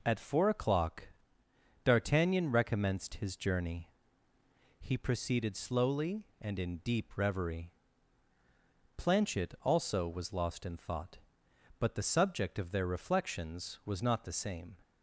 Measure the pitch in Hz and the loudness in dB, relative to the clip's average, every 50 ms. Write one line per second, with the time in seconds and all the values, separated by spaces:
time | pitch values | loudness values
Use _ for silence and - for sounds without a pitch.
0 | _ 123 113 - - - - 151 185 214 208 - - 117 98 87 82 82 - - | _ 0 0 0 -2 0 2 4 4 4 2 0 2 4 4 4 4 2 -2 -10
1 | - - - _ _ _ _ _ _ _ _ _ _ _ _ _ _ 131 120 113 | -18 -18 -20 _ _ _ _ _ _ _ _ _ _ _ _ _ _ 6 6 6
2 | - - 143 156 170 185 185 185 175 147 120 117 113 - 117 101 101 98 95 95 | 4 4 4 4 4 4 2 2 2 4 4 4 4 4 0 2 2 0 0 -2
3 | - - - - 104 98 92 - - 98 92 90 87 85 85 85 82 - _ _ | -4 -8 -8 -6 -4 -6 -6 -2 0 0 2 2 0 -2 -4 -6 -10 -12 _ _
4 | _ _ _ _ _ _ _ _ _ _ _ _ _ _ _ _ - - 131 123 | _ _ _ _ _ _ _ _ _ _ _ _ _ _ _ _ -4 -4 -4 -2
5 | - - 123 - - - 127 120 110 107 95 - - - 123 123 123 135 139 143 | 0 -2 -2 -2 0 0 0 0 0 -2 -4 -6 -8 -2 2 2 2 2 2 -2
6 | 151 170 202 220 208 _ _ _ - 107 101 90 90 87 87 82 - 117 120 113 | -2 -4 -4 -6 -8 _ _ _ -6 -4 -2 -2 -2 -4 -4 -4 -2 -2 -2 -2
7 | - - - - 101 101 95 92 87 85 82 82 82 85 _ _ _ _ _ _ | -2 -4 -2 0 0 0 0 0 -2 -2 -4 -6 -8 -12 _ _ _ _ _ _
8 | _ _ _ _ _ _ _ _ _ _ _ _ _ _ _ _ _ _ _ - | _ _ _ _ _ _ _ _ _ _ _ _ _ _ _ _ _ _ _ -4
9 | - 170 185 208 208 - - 104 90 - - - - 131 156 170 - - - 95 | 2 2 4 4 4 2 0 -2 -2 -4 -8 -4 0 2 2 2 2 0 0 0
10 | 87 85 82 90 85 - 95 90 87 85 - - - 87 87 - - - 85 78 | 0 0 -4 -6 -6 -4 -2 0 -2 -2 -2 -6 -8 -8 -8 -8 -6 -6 -6 -6
11 | 80 - - - - _ _ _ _ _ _ _ _ _ - _ 123 113 - - | -6 -10 -16 -20 -20 _ _ _ _ _ _ _ _ _ -6 _ -4 -2 -2 -2
12 | 104 - - 160 180 196 175 - 101 90 _ - 95 87 95 98 92 90 90 87 | -4 0 2 2 2 2 2 -2 -4 -2 _ -6 -6 -2 0 0 0 0 -2 -4
13 | - - 180 190 - - - - 82 78 82 87 - - - - _ 104 101 90 | -2 0 0 0 0 -2 -8 -6 -6 -6 -8 -8 -10 -10 -12 -12 _ -6 -4 0
14 | 110 123 117 110 - - - - - 107 90 82 90 - 98 - _ _ _ _ | 2 0 0 0 -2 -8 -8 -6 -6 -6 -6 -8 -10 -14 -18 -20 _ _ _ _